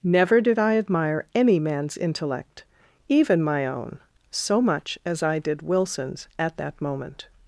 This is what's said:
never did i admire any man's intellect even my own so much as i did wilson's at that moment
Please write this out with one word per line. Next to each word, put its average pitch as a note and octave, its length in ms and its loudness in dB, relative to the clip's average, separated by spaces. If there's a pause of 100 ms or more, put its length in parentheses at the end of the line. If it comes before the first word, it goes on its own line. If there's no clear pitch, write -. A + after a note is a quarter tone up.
never F3+ 380 4
did A3+ 160 2
i A3 220 2
admire E3 460 0 (100)
any A#3 240 4
man's D3 360 -4
intellect - 680 -6 (440)
even C#4 340 4
my C#3+ 240 0
own C3 320 -8 (320)
so - 300 0
much F3 440 0
as E3+ 180 -4
i D#3 160 0
did D3+ 220 -4
wilson's D#3 680 -2 (100)
at E3 160 -2
that D3 260 -8
moment C#3 460 -8 (200)